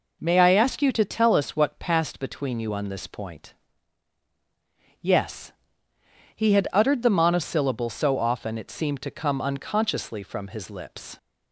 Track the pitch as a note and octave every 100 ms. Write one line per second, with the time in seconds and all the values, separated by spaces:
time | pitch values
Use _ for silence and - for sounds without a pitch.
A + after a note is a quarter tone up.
0 | _ _ D#3+ F3+ F3+ F#3+ C4 - C#4 A#3+
1 | G#3 - A#3 F3+ C#3 - D3 _ - E3
2 | D#3+ - C3 - C#3 A#2 A2 G2+ G2+ G2
3 | - - F#2+ E2 - _ _ _ _ _
4 | _ _ _ _ _ _ _ _ _ _
5 | F3 E3+ - - - _ _ _ _ _
6 | _ _ _ _ A3 G3+ F#3+ G3 A#3+ C#4
7 | A3+ F#3 E3+ F3 - E3 C#3 A#2 A#2 -
8 | D3 C3 A#2 B2 A2+ A2+ - - D3+ C#3+
9 | - - D3+ C3+ C3+ C#3 - G#3+ A3 A#2+
10 | - G#2+ G2 G#2+ G2 A2 F#2 G2+ D#2+ -
11 | - - _ _ _